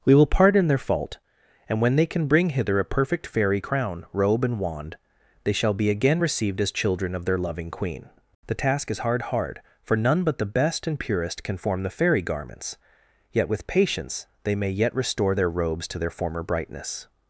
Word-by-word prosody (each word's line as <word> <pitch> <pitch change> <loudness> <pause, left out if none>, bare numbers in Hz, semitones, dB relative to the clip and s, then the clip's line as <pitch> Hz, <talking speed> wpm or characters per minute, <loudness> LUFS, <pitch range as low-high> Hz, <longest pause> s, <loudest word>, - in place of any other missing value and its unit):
We 135 - +8
will 150 +1 +9
pardon 195 +2 +6
their 140 -3 +3
fault, - - -3 0.5
and 110 +1 0
when 120 +3 +4
they 160 +2 +5
can 160 -2 -1
bring 160 +5 +5
hither 110 -8 +1
a 95 - +1
perfect 135 - -1
Fairy 100 -3 +1
crown, 105 -7 -3
robe, 105 +6 +3
and 120 -2 -2
wand, 80 -4 -6 0.5
they 105 - +1
shall 105 +1 +2
be 105 +1 +1
again 135 +11 +3
received 110 - 0
as 100 - +2
children 95 -3 -1
of 90 - -7
their 95 0 +1
loving 85 -1 -5
Queen. - - -7 0.4
The - - -2
task 140 +1 -1
is - - -4
hard 120 0 0
hard, - - -3 0.2
for 110 - +1
none 150 +11 +3
but 155 -6 0
the 110 - -1
best 155 +13 0
and 155 -3 -3
purest 90 -8 -3
can 100 -3 -4
form 95 0 -3
the 95 - -2
Fairy 165 - +2
garments; 75 -3 -6 0.6
yet - - +1
with 105 -1 -4
patience 190 0 0 0.2
they 105 - 0
may 100 -1 -1
yet 110 +5 +1
restore 110 -6 +1
their 95 -3 +1
robes 85 -1 -2
to - - -7
their 85 0 -2
former 85 -1 -5
brightness. 85 -1 -5
105 Hz, 205 wpm, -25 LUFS, 95-135 Hz, 0.6 s, will